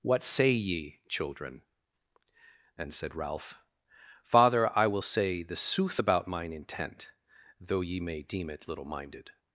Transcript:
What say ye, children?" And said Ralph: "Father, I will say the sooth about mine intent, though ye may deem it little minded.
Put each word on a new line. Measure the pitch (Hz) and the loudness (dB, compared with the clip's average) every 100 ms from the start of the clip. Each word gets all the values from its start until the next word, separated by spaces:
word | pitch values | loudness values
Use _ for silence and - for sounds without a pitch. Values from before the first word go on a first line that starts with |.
What | 120 127 | 2 2
say | - - 135 | 4 4 4
ye, | 120 98 85 73 - _ | 4 0 -2 -4 -14 _
children?" | - 73 69 69 67 _ _ _ _ _ _ _ _ - _ _ - | -6 -6 -6 -12 -12 _ _ _ _ _ _ _ _ -20 _ _ -10
And | 73 | -8
said | - 78 | -6 -6
Ralph: | 80 76 78 - - _ _ _ - - - | -6 -4 -6 -8 -18 _ _ _ -20 -20 -20
"Father, | - 117 123 120 110 107 | 6 8 8 6 2 4
I | 107 | 2
will | 101 | 2
say | - - 98 90 | 0 0 0 -2
the | 82 82 | -4 -2
sooth | - - 190 - | 0 2 0 0
about | 107 90 - | 2 2 0
mine | 87 85 | -6 -6
intent, | 80 76 - 85 - - _ _ - - _ | -10 -10 -8 -8 -10 -20 _ _ -20 -20 _
though | 90 95 | -4 -4
ye | 87 90 | -2 -4
may | 85 78 | -4 -6
deem | - 95 82 | -6 -6 -6
it | 73 - | -10 -10
little | 78 71 | -10 -8
minded. | 73 71 67 - _ _ | -8 -10 -14 -20 _ _